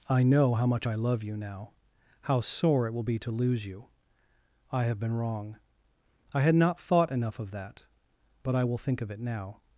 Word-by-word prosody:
I 130 -1 +4
know 135 -1 +6
how 120 +2 +2
much 120 0 +1
I 115 -2 -1
love 115 0 -1
you 105 0 -7
now, 100 0 -10 0.5
how 135 -3 +1
sore 135 +1 +2
it 115 - -6
will 120 0 -4
be 115 0 -2
to 120 - -6
lose 120 -1 0
you. 100 +4 -12 0.9
I 130 -2 0
have 115 -3 -1
been 115 +1 -2
wrong. 110 -2 -4 0.8
I 140 - +1
had 160 +3 +6
not 170 +1 +4
thought 170 -3 +3
enough 115 -4 -3
of 105 -4 -8
that, 100 -1 -12 0.6
but 130 0 -1
I 125 - +3
will 120 0 0
think 125 0 -3
of 110 -3 -6
it 105 - -10
now." 110 -4 -7
120 Hz, 210 wpm, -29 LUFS, 110-130 Hz, 0.9 s, know